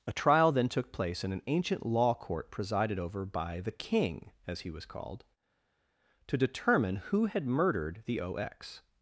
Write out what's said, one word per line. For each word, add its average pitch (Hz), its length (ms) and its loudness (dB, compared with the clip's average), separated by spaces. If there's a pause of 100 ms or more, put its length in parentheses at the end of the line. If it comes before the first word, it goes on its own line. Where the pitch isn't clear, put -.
A 110 60 -4
trial 160 380 6
then 127 160 4
took 123 240 -2
place 87 320 -2
in 95 80 -2
an 95 140 -4
ancient 175 400 -2
law 117 300 4
court - 340 -6
presided 104 480 0
over 92 260 -4
by 85 380 -4
the 107 100 -4
King - 600 -2 (160)
(as 87 140 -6
he 90 100 -8
was 78 160 -10
called) - 360 -10 (1000)
to 139 140 -2
determine 127 560 2
who 208 320 0
had 196 200 -2
murdered 110 600 0
the 113 160 -2
O 90 140 -4
X. - 460 -8 (200)